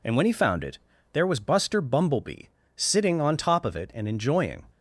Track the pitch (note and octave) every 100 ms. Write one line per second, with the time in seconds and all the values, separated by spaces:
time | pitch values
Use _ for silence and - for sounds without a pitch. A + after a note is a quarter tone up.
0 | - A#2+ G#3 A3 C#3+ F2 C#2+ - _ _
1 | _ D3 F#3 C#3+ G#2 F#3+ - G#3 C#3 C3+
2 | F3 C3 - - - _ _ - - G#3
3 | G3+ E3+ D3 D#3 - E3+ A#2 E2 F#2 -
4 | G#2 A2 A#2 F3 G#2+ G#1 - _